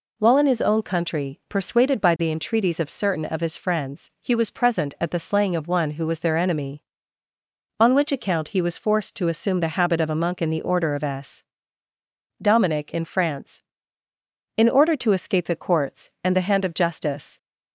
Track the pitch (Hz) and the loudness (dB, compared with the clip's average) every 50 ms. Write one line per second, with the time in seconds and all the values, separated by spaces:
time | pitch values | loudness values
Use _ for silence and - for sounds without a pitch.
0 | _ _ _ _ 214 226 254 285 294 285 254 220 - 208 214 220 214 - 190 175 | _ _ _ _ 4 4 6 6 4 4 2 2 2 2 2 0 0 0 -2 -2
1 | 175 - - 151 143 139 135 _ _ _ - 196 - - - 240 254 254 277 202 | -2 -2 -4 -4 -4 -4 -8 _ _ _ -4 -2 -2 2 2 2 4 4 2 2
2 | - 180 170 - 170 160 156 160 - - - 220 196 180 165 - 156 - - - | 2 2 2 2 0 -2 0 -2 -4 -2 -2 0 0 0 0 -2 -4 -4 -2 -2
3 | 208 202 180 156 156 - 156 156 170 160 - - - 190 175 160 143 135 139 - | -2 -2 -2 -2 -4 -4 -4 -4 -2 -4 -4 -4 -2 -2 -2 -2 -2 -6 -8 -12
4 | - - _ _ _ - 240 220 226 - _ - 240 247 226 - 151 143 - _ | -12 -14 _ _ _ -2 0 0 0 -2 _ 0 0 2 2 0 -2 -4 -2 _
5 | 170 156 - 170 - - - 202 208 190 175 165 151 165 180 180 160 147 147 151 | -4 -2 -2 -4 -2 0 0 0 2 2 0 -2 -2 -2 -2 0 0 -2 -2 -4
6 | 165 156 165 - - 165 156 160 180 190 165 151 139 135 139 147 _ _ _ _ | -2 -2 -2 -2 0 0 0 0 0 0 -2 -2 -4 -6 -10 -12 _ _ _ _
7 | _ _ _ _ _ _ _ _ _ _ _ _ _ _ _ _ 226 240 254 277 | _ _ _ _ _ _ _ _ _ _ _ _ _ _ _ _ 2 4 4 2
8 | 294 - 285 262 - 202 180 160 156 - - 190 170 175 - - - 214 214 214 | 2 2 -2 -2 -2 -2 -2 -2 -2 -2 -2 0 0 0 -2 -2 0 0 0 0
9 | 208 - _ - 190 165 165 - - 196 185 180 165 160 - - 175 165 170 165 | 0 -4 _ -2 -2 0 0 0 -2 0 0 0 -2 -2 0 -2 0 0 2 0
10 | 160 156 156 160 170 175 180 - 170 160 160 156 - - 180 180 170 151 143 143 | 0 0 0 0 0 -2 -2 -2 -2 -2 -2 -2 -2 -2 0 0 0 0 -2 -2
11 | 151 143 135 135 139 - - - _ _ _ _ _ _ _ _ _ _ _ _ | -2 -4 -4 -6 -8 -8 -10 -10 _ _ _ _ _ _ _ _ _ _ _ _
12 | _ _ _ _ _ _ _ _ 185 202 214 233 214 160 156 151 147 - - 165 | _ _ _ _ _ _ _ _ 2 2 4 4 4 2 0 -2 -4 -4 -4 -6
13 | 165 - - 185 180 165 147 139 - - - - _ _ _ _ _ _ _ _ | -6 -2 -2 0 0 0 -2 -6 -8 -12 -14 -14 _ _ _ _ _ _ _ _
14 | _ _ _ _ _ _ _ _ _ _ _ - 226 233 - 269 302 320 311 254 | _ _ _ _ _ _ _ _ _ _ _ 2 2 4 6 4 4 4 2 0
15 | - 226 196 185 - - - 180 170 - 170 _ - - 180 156 143 131 _ - | 2 0 2 2 0 0 0 -2 0 -2 -6 _ 0 0 0 0 0 -2 _ -12
16 | - - _ _ - 185 185 185 175 190 202 196 196 180 165 - 175 170 165 - | -14 -14 _ _ -2 0 2 2 2 2 0 0 0 -2 0 0 0 0 0 -2
17 | - 151 135 143 - - - _ _ _ _ _ _ _ | -4 -4 -4 -4 -8 -10 -10 _ _ _ _ _ _ _